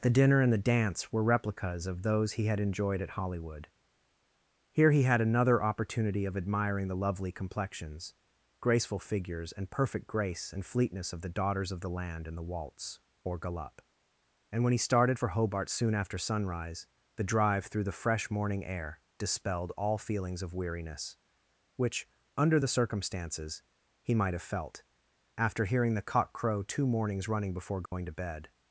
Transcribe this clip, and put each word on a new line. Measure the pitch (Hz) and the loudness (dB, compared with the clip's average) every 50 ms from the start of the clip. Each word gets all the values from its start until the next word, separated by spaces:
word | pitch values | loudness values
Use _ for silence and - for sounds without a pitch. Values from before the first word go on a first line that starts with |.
The | - 123 | 4 6
dinner | 117 131 135 139 139 135 | 6 8 8 8 8 6
and | 131 123 | 6 6
the | 117 | 4
dance | 104 101 123 120 120 113 101 85 - - - - | 4 4 4 4 4 4 2 -2 -4 -8 -2 0
were | 110 107 | 2 4
replicas | 113 120 120 - 107 101 - - 90 87 87 82 | 4 2 2 0 -4 -6 -4 -4 -4 -4 -4 -4
of | 95 90 87 | -4 -6 -2
those | 95 110 110 107 110 107 - | 0 2 2 2 2 0 0
he | - 104 | 0 0
had | 107 110 101 | 0 2 2
enjoyed | 104 101 92 - 101 98 98 90 95 | 0 0 0 0 0 0 0 -2 -4
at | - | -6
Hollywood. | - - 95 92 90 85 80 80 78 76 76 _ _ _ _ _ _ _ _ _ _ _ _ _ _ _ _ _ _ _ _ _ | -4 -4 -4 -4 -4 -4 -6 -8 -10 -12 -14 _ _ _ _ _ _ _ _ _ _ _ _ _ _ _ _ _ _ _ _ _
Here | _ 156 156 156 | _ 6 6 8
he | 147 147 131 | 8 6 6
had | 127 123 113 | 6 6 4
another | 113 110 113 120 123 127 120 - | 6 4 6 6 6 6 6 6
opportunity | 101 107 107 - 110 - - 120 110 104 95 104 98 | 4 2 0 0 -4 -2 0 0 0 2 2 0 -2
of | 98 90 | 0 -2
admiring | 98 85 98 101 101 104 101 101 98 98 | -2 -2 0 0 0 0 0 0 0 -2
the | 95 92 | -2 -2
lovely | 92 98 98 95 92 95 92 | 0 0 0 0 -2 -4 -6
complexions, | - - 98 92 - 110 98 - - - 85 76 76 82 - - _ _ _ _ _ _ _ _ _ _ | -4 -6 -8 -6 -4 -4 -6 -4 -6 -10 -10 -10 -10 -10 -12 -14 _ _ _ _ _ _ _ _ _ _
graceful | - 120 117 120 - - 104 | 2 4 4 4 2 0 -4
figures, | 95 - - 110 101 90 90 85 82 82 82 | -6 -4 -2 -4 -4 -2 -4 -6 -6 -8 -8
and | - 98 98 - | -6 -8 -8 -6
perfect | - - 139 - - 98 - | 0 -2 -2 0 -2 -6 -6
grace | - - 110 104 95 85 - - - - | -4 -2 -2 -2 -2 -4 -6 -10 -8 -8
and | 95 92 | -8 -8
fleetness | - - 123 123 - - 95 87 - - | -4 0 0 0 0 0 -6 -8 -8 -8
of | 85 | -8
the | 90 90 | -8 -6
daughters | 87 104 95 98 98 98 95 92 | -4 -2 0 0 0 -2 -2 -4
of | 98 87 | -6 -6
the | 90 92 | -6 -6
land | 87 90 90 87 82 82 80 | -6 -4 -6 -6 -8 -8 -8
in | 80 82 | -8 -8
the | 85 85 | -8 -8
waltz | 85 87 85 76 65 _ - - - - _ _ _ _ _ _ | -6 -6 -6 -8 -10 _ -12 -14 -14 -14 _ _ _ _ _ _
or | 92 90 | -6 -4
galop, | 82 92 90 87 82 71 64 _ - _ _ _ _ _ _ _ _ _ _ _ _ _ _ | -4 -4 -6 -6 -6 -8 -10 _ -20 _ _ _ _ _ _ _ _ _ _ _ _ _ _
and | - 113 120 | 0 2 2
when | 123 123 | 4 2
he | |
started | 117 - - - - 123 123 131 | 2 2 4 6 6 6 6 4
for | - - 104 | 0 -2 -2
Hobart | 90 113 113 104 104 98 92 - | 2 0 0 2 0 -2 -4 -4
soon | - - 123 113 110 | -2 0 0 2 2
after | 104 98 - - | 0 -2 -4 -6
sunrise, | 90 - - 113 107 101 92 87 82 82 82 82 - - _ _ _ _ _ _ | -6 -4 -2 -2 -2 -2 -2 -4 -6 -6 -8 -10 -12 -14 _ _ _ _ _ _
the | - 101 | -4 -2
drive | 90 107 110 107 104 101 98 - | 0 4 4 4 4 4 2 -2
through | - - 107 101 | -2 -4 -2 -2
the | 95 | -2
fresh | - - - 117 113 107 - - | -4 -2 0 0 2 2 0 -4
morning | 107 104 104 101 101 98 - | -2 -2 0 0 0 -2 -4
air | - 92 87 80 76 80 _ _ _ _ _ | -4 -6 -6 -6 -8 -10 _ _ _ _ _
dispelled | 104 92 - - _ 101 92 87 90 87 | -4 -4 -4 -4 _ -2 -2 -2 -4 -6
all | - - 101 104 110 104 | -6 -4 -2 -2 -2 -2
feelings | - - 107 101 92 90 90 87 92 | -2 -4 -4 -2 -2 -4 -4 -6 -6
of | 85 87 | -6 -4
weariness, | 92 90 85 85 85 82 80 76 - - - - _ _ _ _ _ _ _ _ _ _ _ _ | -4 -4 -2 -4 -4 -6 -8 -10 -10 -12 -12 -14 _ _ _ _ _ _ _ _ _ _ _ _
which, | - 127 117 - - - _ _ _ _ _ _ | 0 0 0 0 -4 -8 _ _ _ _ _ _
under | - 147 165 160 151 | 2 4 4 4 4
the | 135 | 4
circumstances, | 131 - 127 120 - - 101 - - - 90 85 82 - - 78 78 - - _ _ _ _ _ _ _ _ _ | 2 2 2 2 2 0 -4 -4 -4 -6 -6 -6 -6 -6 -6 -8 -8 -10 -12 _ _ _ _ _ _ _ _ _
he | - 120 | 0 2
might | 110 101 95 87 | 2 2 2 0
have | 85 - | -4 -4
felt, | - - 92 78 67 - - _ _ _ _ _ _ _ _ _ _ _ - | -4 -4 -4 -4 -6 -12 -18 _ _ _ _ _ _ _ _ _ _ _ -2
after | 113 107 - - 110 | -2 0 2 0 0
hearing | 90 123 123 120 117 113 | 2 2 2 4 2 2
the | 104 - | 0 -2
cock | - - 127 - - _ | 0 2 2 0 0 _
crow | - - 117 107 101 | -2 -2 0 0 0
two | 98 - - - 139 | -4 -4 -2 0 0
mornings | 131 117 113 110 104 101 98 92 | 2 2 0 0 0 -2 -2 -2
running | 107 110 107 104 95 90 | -2 -2 -2 -2 -2 -4
before | 90 - - 101 92 | -6 -6 -4 -6 -6
going | 90 - 90 92 90 | -4 -6 -6 -6 -6
to | 85 | -6
bed. | 78 - 92 87 78 76 80 - _ _ _ _ | -6 -6 -6 -6 -8 -10 -12 -16 _ _ _ _